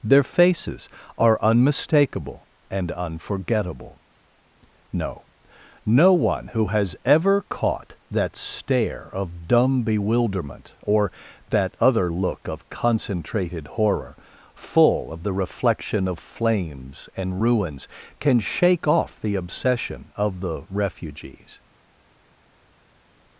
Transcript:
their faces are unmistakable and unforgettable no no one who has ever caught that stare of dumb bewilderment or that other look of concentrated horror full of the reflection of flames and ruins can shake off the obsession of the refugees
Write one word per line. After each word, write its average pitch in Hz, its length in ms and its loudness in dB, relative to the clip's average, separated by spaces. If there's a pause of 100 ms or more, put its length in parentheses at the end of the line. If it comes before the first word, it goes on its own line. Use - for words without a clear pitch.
their 135 200 6
faces 175 640 0 (280)
are 113 240 4
unmistakable 120 1040 2 (220)
and 95 220 -2
unforgettable 90 1080 -4 (920)
no 78 340 -4 (600)
no 139 260 6
one 98 380 0
who 110 180 0
has 98 380 -2
ever 175 380 2
caught - 540 -4 (140)
that 101 280 -2
stare - 760 -4
of 85 340 -6
dumb 123 380 2
bewilderment 104 920 -2 (100)
or 104 280 2 (380)
that 98 320 0
other 107 320 4
look 90 340 -2
of 80 220 -8
concentrated 92 1000 -2
horror 90 440 0 (400)
full 85 560 2
of 82 120 -10
the 98 100 -2
reflection 98 760 0
of 87 100 -2
flames 80 1000 -4
and 92 260 -2
ruins 101 460 0 (320)
can 131 180 2
shake 175 480 0
off 151 340 0
the 104 140 -2
obsession 87 800 -4
of 101 280 -2
the 82 280 -4
refugees 92 880 -6 (1800)